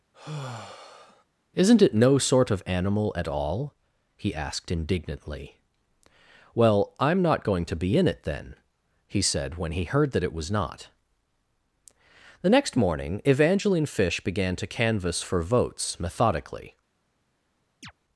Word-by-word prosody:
"Isn't 210 +4 +7
it 120 - +6
no 130 +5 +6
sort 130 -2 +3
of 100 -4 -2
animal 100 +4 -1
at 85 -1 -5
all?" 75 - -5 0.4
he - - -4
asked - - -7
indignantly. 85 0 -7 1.0
"Well, 110 -4 +3
I'm 165 +8 +2
not 160 -4 +2
going 95 -5 -1
to - - -6
be 90 +2 -1
in - - +4
it, - - -4
then," - - -8 0.5
he - - -3
said - - 0
when 80 -3 -6
he 90 - -3
heard 140 - 0
that 90 - 0
it 90 - -3
was 80 -2 -7
not. 105 0 -5 1.5
The 180 - +2
next 275 +4 +4
morning 90 - -1
Evangeline 160 +4 +3
Fish 85 -10 -1
began 95 -2 -3
to 100 +3 -8
canvass 95 -5 -1
for 90 -3 -3
votes - - -1
methodically. - - -3
105 Hz, 130 wpm, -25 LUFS, 90-140 Hz, 1.5 s, Isn't